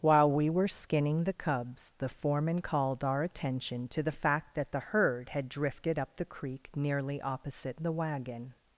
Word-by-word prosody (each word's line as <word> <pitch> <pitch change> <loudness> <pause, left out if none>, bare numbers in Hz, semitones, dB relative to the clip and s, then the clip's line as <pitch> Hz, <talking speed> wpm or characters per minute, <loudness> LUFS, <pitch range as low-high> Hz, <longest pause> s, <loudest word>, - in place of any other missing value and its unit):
While 150 -2 +9
we 150 +2 +4
were 185 +4 +4
skinning 155 -3 +2
the 195 - +1
cubs, 130 -8 -3
the 130 - -2
foreman 150 +6 0
called 135 -5 0
our 135 +1 +2
attention 130 -6 -3
to 155 - -1
the 155 +1 0
fact 150 +1 +1
that 145 -4 -2
the 140 - -1
herd 130 - +2
had 140 -3 -3
drifted 145 +3 -1
up 135 - -4
the - - -3
creek 135 -5 -9
nearly 140 -1 -1
opposite 135 -1 -4
the 170 0 0
wagon. 130 -7 -4
145 Hz, 180 wpm, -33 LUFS, 130-155 Hz, -, While